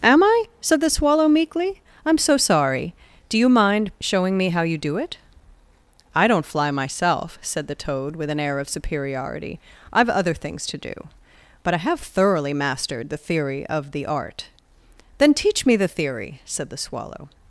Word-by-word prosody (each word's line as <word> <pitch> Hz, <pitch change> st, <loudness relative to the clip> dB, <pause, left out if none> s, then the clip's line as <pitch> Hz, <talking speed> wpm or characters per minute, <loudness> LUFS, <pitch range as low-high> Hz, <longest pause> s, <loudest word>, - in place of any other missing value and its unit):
"Am 275 Hz, +10 st, +8 dB
I?" 450 Hz, +2 st, +5 dB, 0.2 s
said 320 Hz, -2 st, +3 dB
the 320 Hz, -, +3 dB
Swallow 300 Hz, +1 st, +4 dB
meekly. 330 Hz, +5 st, +1 dB, 0.3 s
"I'm 320 Hz, 0 st, +4 dB
so 295 Hz, -1 st, +4 dB
sorry! 155 Hz, -, +2 dB, 0.3 s
Do 220 Hz, -, +1 dB
you 240 Hz, +3 st, +5 dB
mind 210 Hz, -4 st, +4 dB
showing 190 Hz, -1 st, +1 dB
me 185 Hz, -1 st, +1 dB
how 170 Hz, -1 st, 0 dB
you 165 Hz, -1 st, -2 dB
do 150 Hz, 0 st, -3 dB
it?" 330 Hz, -, -6 dB, 1.0 s
"I -, -, +6 dB
don't 210 Hz, -10 st, +2 dB
fly 145 Hz, -1 st, -1 dB
myself," 160 Hz, +5 st, -2 dB
said 155 Hz, -3 st, -4 dB
the 145 Hz, -, -7 dB
Toad, 140 Hz, +1 st, -6 dB
with 155 Hz, -2 st, -5 dB
an 150 Hz, -, -3 dB
air 145 Hz, -1 st, -2 dB
of 140 Hz, 0 st, -5 dB
superiority. 140 Hz, -5 st, -6 dB, 0.3 s
"I've 235 Hz, +1 st, +5 dB
other 190 Hz, -6 st, +1 dB
things -, -, -9 dB
to -, -, -5 dB
do -, -, -10 dB, 0.7 s
but 175 Hz, 0 st, 0 dB
I -, -, 0 dB
have 325 Hz, -, -2 dB
thoroughly 185 Hz, -, +1 dB
mastered 135 Hz, -3 st, -3 dB
the 150 Hz, -, -5 dB
theory 150 Hz, -3 st, -4 dB
of 150 Hz, -2 st, -5 dB
the 140 Hz, -1 st, -7 dB
Art." 150 Hz, -2 st, -6 dB, 0.7 s
"Then 290 Hz, +1 st, +7 dB
teach 420 Hz, -2 st, +1 dB
me 245 Hz, -, +7 dB
the 195 Hz, -3 st, +1 dB
theory!" 135 Hz, -, -6 dB
said -, -, -5 dB
the -, -, -12 dB
Swallow. -, -, -9 dB
170 Hz, 180 wpm, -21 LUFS, -, 1.0 s, Am